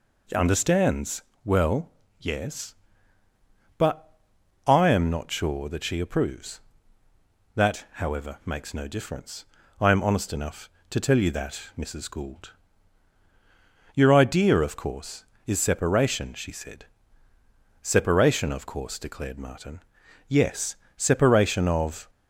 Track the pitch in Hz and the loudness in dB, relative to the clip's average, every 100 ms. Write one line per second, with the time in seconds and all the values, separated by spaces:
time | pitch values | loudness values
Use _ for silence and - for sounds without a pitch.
0 | _ _ _ 92 87 98 - 180 175 71 | _ _ _ 0 2 2 2 2 2 0
1 | 73 - _ _ 104 95 80 120 170 _ | -6 -10 _ _ 0 2 2 0 -4 _
2 | _ _ 87 73 107 - - _ _ _ | _ _ -6 -6 -8 -12 -16 _ _ _
3 | _ _ _ _ _ _ _ _ 156 - | _ _ _ _ _ _ _ _ 0 0
4 | - _ _ _ _ _ - 143 180 101 | -16 _ _ _ _ _ 2 4 6 4
5 | 85 82 - - 82 71 71 80 - 85 | 2 -2 -6 -4 -4 -4 -8 -8 -6 -6
6 | 87 160 98 65 - - _ _ _ _ | -4 -2 -4 -6 -18 -20 _ _ _ _
7 | _ _ _ _ _ - 104 - - - | _ _ _ _ _ 0 0 0 -14 -6
8 | 80 73 73 71 - 73 - 78 71 104 | -4 -4 -8 -12 -8 -8 -8 -10 -8 -10
9 | - 69 - - - _ _ _ 101 98 | -10 -14 -12 -20 -20 _ _ _ 2 4
10 | 95 101 - 76 76 - - _ _ - | 2 -2 -2 -8 -8 -12 -20 _ _ -4
11 | - 131 90 71 71 - - - 76 78 | 2 2 2 -2 -8 -12 -14 -12 -10 -10
12 | - 78 67 65 - _ _ _ _ _ | -12 -10 -12 -14 -20 _ _ _ _ _
13 | _ _ _ _ _ _ _ _ _ - | _ _ _ _ _ _ _ _ _ 4
14 | 135 139 135 175 202 101 73 - - 64 | 8 8 6 4 4 4 2 -4 -8 -8
15 | - - _ _ - 101 - 87 85 104 | -14 -18 _ _ -6 -2 0 0 2 2
16 | 131 - 65 - - - - - - _ | 0 -2 -10 -12 -14 -14 -16 -18 -20 _
17 | _ _ _ _ _ _ _ _ - 98 | _ _ _ _ _ _ _ _ 0 0
18 | 92 87 135 - 78 67 - - 64 - | 4 4 4 2 -4 -6 -8 -12 -10 -12
19 | - - 71 67 65 64 69 80 _ _ | -12 -10 -12 -10 -14 -16 -16 -18 _ _
20 | _ - _ 135 - - - - _ _ | _ -20 _ 0 0 -2 -10 -12 _ _
21 | - 135 135 113 101 - 90 82 80 - | -2 4 6 6 4 2 0 0 -2 -6
22 | - _ | -20 _